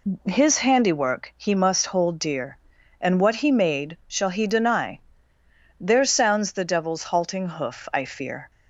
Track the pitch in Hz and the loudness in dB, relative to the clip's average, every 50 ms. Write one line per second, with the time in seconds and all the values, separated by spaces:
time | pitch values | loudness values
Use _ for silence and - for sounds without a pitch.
0 | _ 202 185 - _ 202 180 208 285 311 277 - - 262 262 254 233 196 160 147 | _ -4 -6 -4 _ -2 2 4 4 4 4 2 2 2 4 4 4 2 2 2
1 | 139 127 127 - - - _ _ - 208 202 190 185 190 185 - - - - 185 | 0 -2 -2 -4 -8 -20 _ _ -2 -2 2 4 2 2 2 0 -2 -2 0 0
2 | 175 175 170 160 - 156 143 131 127 139 - _ _ _ _ _ _ _ _ _ | 0 0 0 -2 -4 -4 -2 -4 -6 -8 -12 _ _ _ _ _ _ _ _ _
3 | - 180 185 185 190 214 226 226 - 302 269 226 190 165 147 139 147 156 170 _ | 0 0 2 4 4 2 2 2 2 2 4 4 4 2 0 -2 -6 -10 -14 _
4 | _ - - - 202 190 180 208 220 196 220 226 226 233 233 180 135 101 - - | _ -8 -4 -2 -2 -2 0 -2 -2 0 0 2 2 2 0 0 -2 -4 -8 -14
5 | _ - _ _ _ _ _ _ _ _ _ _ _ _ _ _ 175 180 226 254 | _ -20 _ _ _ _ _ _ _ _ _ _ _ _ _ _ 0 2 4 4
6 | 277 262 - - 240 214 208 214 208 185 - 202 185 170 180 170 160 165 165 160 | 4 2 2 2 2 2 2 0 -2 -4 -4 -6 -4 0 -2 -2 -2 -2 -6 -6
7 | - - - 175 175 - - 190 185 175 160 160 143 117 127 - - - - 139 | -6 -2 0 0 0 0 -6 -6 -6 -6 -6 -6 -6 -6 -6 -10 -10 -4 -4 -4
8 | 135 - - - 135 123 123 135 143 - _ _ _ | -4 -6 -10 -10 -10 -10 -10 -12 -14 -18 _ _ _